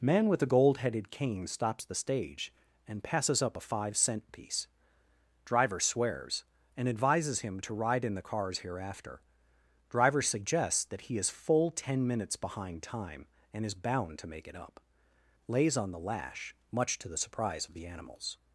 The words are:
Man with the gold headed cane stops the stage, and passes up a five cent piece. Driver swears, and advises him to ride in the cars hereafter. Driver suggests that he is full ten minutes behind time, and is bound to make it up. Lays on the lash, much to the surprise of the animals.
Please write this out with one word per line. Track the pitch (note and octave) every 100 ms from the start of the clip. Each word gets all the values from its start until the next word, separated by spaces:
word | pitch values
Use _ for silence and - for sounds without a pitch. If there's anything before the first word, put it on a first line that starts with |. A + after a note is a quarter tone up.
Man | A#2+ F#3 A3
with | F3
the |
gold | C3+ B2+ C#3 C3+
headed | B2+ A2+ G2
cane | - C#3 G2 F2
stops | - A2+ A2+
the | - -
stage, | - C3+ D#2 C#2+ - _ _ _ -
and | G#2
passes | - D#3+ C3 C3+
up | B2+ -
a |
five | - A2 G#2 G#2
cent | - A2 _
piece. | - - - - _ _ _ _ _ _ _ -
Driver | A#2+ B2+ F2+
swears, | - A#2 A#2 D2 B1+ - - _ _ -
and | B2
advises | A2 C3+ D#3+ D3+ A#2+
him | A2 F#2+
to | -
ride | G#2+ A2+ B2+
in | A#2+
the | F#2+
cars | - A2 F#2+ F2+
hereafter. | F2+ F2+ F#2+ F#2+ - C2+ _ _ _ _ _ _ _
Driver | A#2+ B2+ C#3+
suggests | - A2 G2 E3 G2 -
that | - G2
he | - A2+
is | F2+
full | - - D#3 E3
ten | - - C3 B2
minutes | A#2+ F#2+ -
behind | G#2+ - F#2 E2
time, | - A#2 F#2 C#2+ - _ _
and | G#2+
is | A2
bound | F#2 A#2 C3 F2 D2+
to | E2
make | D#2 -
it | F#2
up. | D#2 - _ _ _ _ _ _ -
Lays | B2 D#3 C3
on | G2
the | F2
lash, | F2+ A2 C2 - - - _
much | A#2+ B2 -
to | F#2
the | D#2+
surprise | - - G#2+ D#2 -
of |
the | E2 E2+
animals. | F2 C2 - - - _